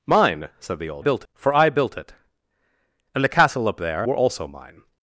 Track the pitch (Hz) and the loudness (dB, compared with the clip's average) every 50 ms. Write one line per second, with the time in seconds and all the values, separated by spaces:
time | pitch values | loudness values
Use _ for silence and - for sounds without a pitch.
0 | _ - 165 208 202 120 82 76 80 - _ _ - - 92 76 82 78 73 73 | _ 2 4 4 4 2 0 -4 -10 -16 _ _ -8 -8 -8 -6 -6 -10 -10 -4
1 | 113 143 131 104 - _ _ _ - 139 143 143 160 160 135 147 135 107 - - | -2 -2 -2 -2 -6 _ _ _ -2 0 2 4 2 4 2 0 -2 -2 -6 -12
2 | - - - _ _ _ _ _ _ _ _ _ _ _ _ _ _ _ _ _ | -16 -16 -20 _ _ _ _ _ _ _ _ _ _ _ _ _ _ _ _ _
3 | _ _ _ 135 139 131 - - 170 151 - 131 113 104 92 - 87 82 80 85 | _ _ _ -2 -2 0 4 4 4 4 4 -2 -2 -2 -2 -2 -4 -4 -2 -2
4 | 107 117 139 - 123 120 - - 82 73 69 69 65 62 - 67 _ _ _ _ | -2 -2 0 2 0 0 0 -4 -10 -12 -12 -18 -20 -20 -20 -20 _ _ _ _